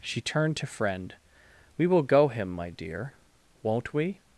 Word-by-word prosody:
She 120 - -4
turned 155 +5 0
to 150 - -4
friend. 95 -7 -4 0.6
"We 165 - +3
will 180 -3 +6
go 140 +2 +7
him, 105 -7 -5
my 85 -1 -7
dear, 80 0 -9 0.5
won't 110 +2 -2
we?" 170 +6 -1
120 Hz, 165 wpm, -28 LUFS, 95-150 Hz, 0.6 s, go